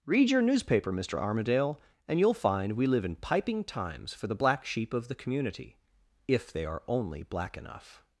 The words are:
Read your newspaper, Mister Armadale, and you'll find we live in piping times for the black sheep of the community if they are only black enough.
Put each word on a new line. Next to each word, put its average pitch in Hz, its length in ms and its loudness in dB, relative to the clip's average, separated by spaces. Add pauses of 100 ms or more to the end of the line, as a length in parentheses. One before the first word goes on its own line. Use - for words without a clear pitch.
Read 240 240 6
your 262 100 6
newspaper, 233 500 2
Mister 92 280 -2
Armadale, 120 600 0 (280)
and 160 120 0
you'll 214 140 4
find 98 400 0
we 123 140 2
live 123 180 2
in 87 100 -2
piping 208 480 -2
times 98 520 -8
for - 100 -8
the 107 100 -2
black 135 300 2
sheep - 300 -4
of 120 120 -2
the 127 80 -8
community 127 600 -4 (500)
if 127 240 2
they 80 140 -4
are 78 220 -4
only 98 340 -2
black 90 340 -6
enough. - 480 -16 (160)